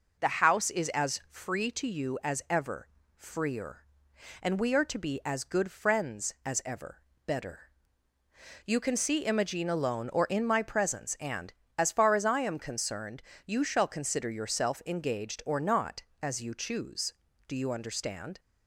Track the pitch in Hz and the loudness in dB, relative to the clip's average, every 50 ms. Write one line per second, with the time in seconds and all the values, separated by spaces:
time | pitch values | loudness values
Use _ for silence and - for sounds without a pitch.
0 | _ _ _ _ - 147 - - 175 160 175 214 - - - 180 160 151 - 143 | _ _ _ _ 0 0 2 6 6 6 6 6 2 0 0 0 -2 0 2 0
1 | 147 139 - - - - - - - - 185 196 214 240 - - - 247 190 151 | 0 0 -2 -6 -8 -16 -20 -12 -4 -2 0 0 0 -2 -2 -4 -4 -2 -2 -2
2 | 135 131 131 - - 147 143 139 - _ 170 165 143 131 98 67 - _ _ _ | -2 -2 -2 -2 -2 -2 -2 -2 0 _ 2 2 2 0 -6 -6 -8 _ _ _
3 | _ _ _ _ - - - 160 160 147 127 113 95 73 62 - _ _ _ _ | _ _ _ _ -20 -8 -4 -2 -2 0 -2 -4 -6 -8 -10 -14 _ _ _ _
4 | _ _ _ - - - - - - 185 190 190 226 240 254 277 302 - - 220 | _ _ _ -20 -20 -18 -18 -4 -2 0 0 2 2 4 4 4 2 2 -4 -6
5 | 175 151 139 139 - - 139 131 - _ - 180 190 190 - - - 214 214 220 | -4 -4 -4 -2 -2 -2 -2 -2 -4 _ 0 0 0 0 -4 0 4 4 4 4
6 | 180 135 110 104 98 - - _ _ 131 131 - - - 123 - - - - _ | 2 -2 -6 -6 -6 -8 -8 _ _ -2 -2 -2 -2 -4 -8 -8 -10 -14 -14 _
7 | _ _ _ _ _ - 147 127 - 92 82 - - _ _ _ _ _ _ _ | _ _ _ _ _ -2 -2 -2 -4 -8 -12 -14 -20 _ _ _ _ _ _ _
8 | _ _ _ _ _ _ _ - - - - - _ - 220 240 - 269 247 233 | _ _ _ _ _ _ _ -20 -20 -20 -20 -14 _ 0 0 2 2 2 0 0
9 | - - 294 311 - 220 220 214 202 - - 175 170 175 170 160 143 127 120 117 | 0 2 0 0 2 2 2 2 2 2 0 -2 0 0 2 2 2 2 0 0
10 | 113 123 - 165 175 - 185 208 233 226 220 226 220 - - 214 202 190 - 104 | -4 0 2 2 2 4 2 0 2 2 2 2 0 2 2 2 2 2 0 -6
11 | - - - - 151 143 123 92 87 92 - _ _ _ _ - 165 160 - - | -6 -10 -8 -6 -6 -6 -6 -6 -6 -10 -16 _ _ _ _ 0 0 2 6 6
12 | 220 214 214 208 196 214 240 277 254 214 165 151 - 147 120 113 - - 113 104 | 6 8 6 6 4 2 2 2 0 0 -2 -4 -6 -6 -4 -4 -4 -4 -4 -4
13 | 107 104 117 131 - - - - _ - 202 247 294 - - 240 196 - - 156 | -6 -8 -10 -12 -14 -18 -20 -20 _ -2 0 0 0 2 4 2 2 2 0 -6
14 | 143 - - 143 123 117 113 110 107 - - - 127 120 139 - - - 175 175 | -4 -2 -2 0 -2 -2 -2 -4 -2 -2 0 2 2 2 2 -2 -4 -4 -4 -2
15 | 147 139 117 104 107 110 - - - - 151 143 147 190 226 202 113 82 - - | 0 0 0 0 -2 -6 -8 -8 -4 -2 -2 0 2 2 2 2 0 -2 -8 -12
16 | - _ _ _ - 143 127 113 117 117 113 - - - 233 214 123 - - - | -16 _ _ _ -4 -4 -4 -4 -6 -8 -6 -6 -6 -4 -4 -4 -4 -6 -6 -6
17 | - - - _ _ _ _ _ _ - 143 131 131 131 123 113 110 113 - - | -6 -6 -8 _ _ _ _ _ _ -6 -4 -2 -2 -2 -2 -4 -4 -6 -6 -4
18 | - 113 98 87 101 139 190 - _ _ _ _ _ | -4 -6 -6 -6 -10 -10 -12 -14 _ _ _ _ _